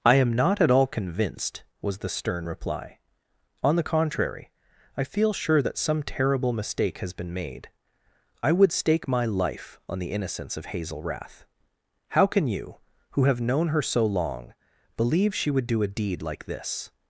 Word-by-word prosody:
"I 120 +2 +9
am 130 -3 +5
not 170 - +3
at 160 -8 +6
all 135 +1 +7
convinced," 100 -4 -3 0.2
was 100 -1 -3
the - - -5
stern 85 -1 -3
reply. 85 - -6 0.6
"On 145 +5 +4
the 170 - +3
contrary, 160 -1 -1 0.4
I 135 - -1
feel 210 +10 +1
sure 155 -6 +3
that - - -3
some 155 -1 +1
terrible 130 -2 +1
mistake 110 -2 -2
has 90 -1 -6
been 90 -1 -7
made. 85 -7 -7 0.7
I 150 - +4
would 190 0 +6
stake 160 -2 +2
my 125 -2 +2
life 95 -5 -3
on 95 +1 -5
the 90 - -5
innocence 100 -3 -4
of - - -8
Hazel 80 -3 -6
Rath. - - -8 0.6
How - - +6
can - - +2
you, - - -5 0.3
who 135 - +3
have 135 -3 +4
known 135 +8 +1
her 155 0 +2
so 120 -4 +2
long, 85 - -2 0.4
believe 175 - +3
she 145 - 0
would 135 -3 +1
do 115 -3 +1
a 105 - +2
deed 100 -3 -3
like 80 -2 -6
this? - - -5
120 Hz, 180 wpm, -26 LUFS, 95-150 Hz, 0.7 s, I